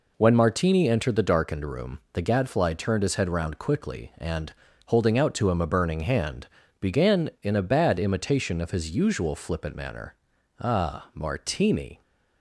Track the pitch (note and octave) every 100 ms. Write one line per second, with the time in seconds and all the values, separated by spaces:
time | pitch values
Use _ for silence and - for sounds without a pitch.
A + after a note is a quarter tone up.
0 | _ _ A2 A#2 A#2 - F3+ F#3+ C#3+ A2+
1 | C3 G#2+ F#2+ E2+ D#2+ D2+ D2 B1 B1 C2
2 | _ - F2 A#2+ B2+ G#2+ F2 E2 - A2
3 | G2 - F#2 E2+ D#2+ D2+ - D3 - B1+
4 | A1 - E2 E2 D#2+ - _ _ - A#2
5 | A2 A2+ D3 - G2 F2 D#2+ F2+ E2+ D#2+
6 | D#2+ B2+ D2+ B1 - _ _ _ G2 G#2+
7 | G3 F#3+ D3+ - G2+ G#2 F#2 C#3 E3 F2+
8 | G#2 F#2 - C#3 - E2+ E2 F#2+ D#2+ F#2+
9 | G#3+ F#3+ E2 C#2+ - D#2+ D2 C2 C#2+ A1+
10 | - _ _ _ _ _ A#2 A2 D#2+ C#2+
11 | - - D#2 C#2 - - G#3+ A2 C2+ -
12 | _ _ _ _